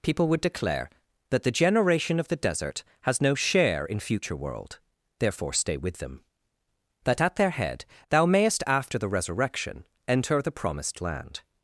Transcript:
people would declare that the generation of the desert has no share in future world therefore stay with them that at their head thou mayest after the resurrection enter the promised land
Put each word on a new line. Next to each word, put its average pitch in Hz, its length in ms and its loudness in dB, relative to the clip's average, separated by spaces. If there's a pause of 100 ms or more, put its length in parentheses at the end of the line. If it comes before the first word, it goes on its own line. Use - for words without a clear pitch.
people 165 260 2
would 160 120 2
declare 76 480 -2 (400)
that 131 140 2
the 127 80 2
generation 170 680 2
of 160 80 -4
the 175 80 0
desert 78 480 -4 (180)
has 131 200 0
no 139 140 4
share 101 500 2
in 104 140 -4
future - 360 -4
world 65 440 -8 (400)
therefore 92 340 -2
stay - 240 -2
with 80 220 -4
them 67 240 -10 (800)
that 127 180 0
at 175 160 2
their 196 140 2
head 76 340 -4 (240)
thou 160 180 4
mayest 202 400 4
after 135 320 0
the 107 100 -2
resurrection 95 760 -4 (240)
enter 131 340 2
the 156 100 -4
promised 73 500 -6
land 82 400 -6 (220)